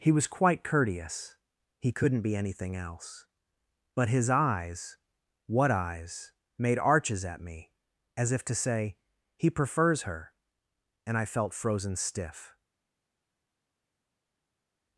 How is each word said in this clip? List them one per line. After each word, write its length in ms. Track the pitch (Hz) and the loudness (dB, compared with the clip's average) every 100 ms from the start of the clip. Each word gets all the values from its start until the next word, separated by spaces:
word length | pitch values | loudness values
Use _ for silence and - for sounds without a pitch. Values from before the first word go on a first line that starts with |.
He 100 | 156 | 6
was 140 | 151 | 4
quite 380 | - - 185 165 | 2 2 2 2
courteous 720 | - 151 117 87 82 - - - _ _ _ _ | 2 2 2 0 -6 -10 -12 -20 _ _ _ _
he 140 | 127 | -4
couldn't 320 | - 147 127 | 2 2 2
be 120 | 107 | 0
anything 400 | 104 101 95 92 | 0 -2 -4 -6
else. 520 | 92 87 87 - - _ _ _ _ _ _ _ | -6 -8 -10 -16 -18 _ _ _ _ _ _ _
But 140 | - 120 | -2 2
his 220 | 127 120 | 2 4
eyes, 680 | 131 151 95 85 87 - - _ _ _ _ - | 4 2 0 -4 -10 -14 -18 _ _ _ _ -2
(what 240 | 117 139 | 2 4
eyes!) 600 | 101 87 85 85 - - _ _ - | 2 -2 -6 -10 -14 -16 _ _ -2
made 200 | 120 120 | 0 2
arches 480 | 135 156 - 101 92 | 4 4 2 -4 -4
at 160 | 85 | -8
me, 300 | 87 80 - _ _ _ _ - | -12 -14 -18 _ _ _ _ -4
as 160 | 120 | 0
if 100 | 127 - | 0 -2
to 80 | |
say, 420 | 120 131 113 107 - _ _ _ _ | -2 0 0 -2 -6 _ _ _ _
He 140 | 165 | 0
prefers 540 | 156 135 - 165 147 | 2 0 2 2 2
her!' 280 | - 80 80 _ _ _ _ _ _ _ - | -4 -8 -12 _ _ _ _ _ _ _ -2
and 120 | 113 | -2
I 80 | 107 | 0
felt 260 | 123 104 | 0 -2
frozen 440 | - 117 104 98 92 | -2 0 0 -2 -4
stiff. 600 | - - 82 - - _ _ _ _ _ _ _ _ _ _ _ _ _ _ _ _ _ _ _ _ _ _ _ _ | -4 -6 -8 -10 -20 _ _ _ _ _ _ _ _ _ _ _ _ _ _ _ _ _ _ _ _ _ _ _ _